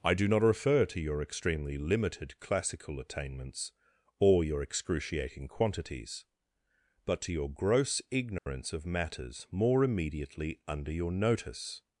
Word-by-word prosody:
I 85 +1 +5
do 100 +2 +3
not 110 +1 +5
refer 115 +6 +6
to 85 - -6
your 75 -1 -2
extremely 75 -1 -2
limited 100 +10 -1
classical - - -2
attainments, 65 -2 -7 0.5
or 95 -4 +8
your 75 -2 -1
excruciating 70 0 -3
quantities, 110 +2 -3 0.8
but - - 0
to - - -4
your 75 -4 -2
gross 110 - +3
ignorance 95 - -3
of 80 -2 -5
matters 85 -8 -4
more 120 +8 +5
immediately 80 - -2
under 75 0 -5
your 85 +2 -2
notice. 110 +5 -1
85 Hz, 130 wpm, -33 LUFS, 75-105 Hz, 0.8 s, or